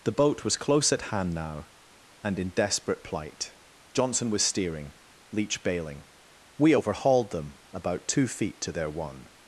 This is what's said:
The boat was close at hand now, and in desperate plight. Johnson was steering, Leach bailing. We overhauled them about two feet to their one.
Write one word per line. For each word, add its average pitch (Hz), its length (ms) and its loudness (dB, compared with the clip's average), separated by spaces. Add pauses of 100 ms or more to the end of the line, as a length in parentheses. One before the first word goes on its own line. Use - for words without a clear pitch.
The 117 80 0
boat 143 320 2
was 107 140 0
close 143 340 4
at - 120 0 (100)
hand 92 200 0
now, 78 340 -6 (560)
and 98 160 -2
in 92 100 -2
desperate - 540 0
plight. - 500 -8 (400)
Johnson 123 360 0
was 104 120 0
steering, 80 520 -2 (380)
Leach 104 320 -2
bailing. 78 420 -4 (520)
We 151 180 6
overhauled 120 580 4
them 73 260 -6 (160)
about 90 360 -4
two 135 180 2
feet - 360 -4
to 82 100 -6
their 80 160 -2
one. 71 400 -8 (180)